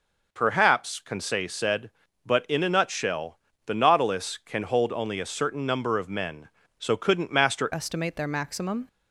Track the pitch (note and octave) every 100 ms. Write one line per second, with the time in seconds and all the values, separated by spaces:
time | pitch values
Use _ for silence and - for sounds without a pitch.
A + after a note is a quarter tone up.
0 | _ _ _ - A2+ C3+ G3+ B2+ - -
1 | - G2+ - G#2 F#2 - G#2+ G#2 - _
2 | _ _ A#2+ B2 - D3 F3+ F#3 F3 -
3 | G2+ E2 E2 _ _ _ - A2 C#3 E3
4 | A#2+ F#2+ - - - A2 F#2+ B2 A#2 A#2
5 | A2 G2 F2+ - C#3+ C#3+ C3+ B2+ A#2+ G#2+
6 | F2+ G2+ F2+ D2+ D2+ _ _ _ - A2
7 | - F3+ D#3 C#3 C3+ - C3 D#3+ - E3
8 | E3 - D3 D3 D3 - F#3 A3+ B3+ _
9 | _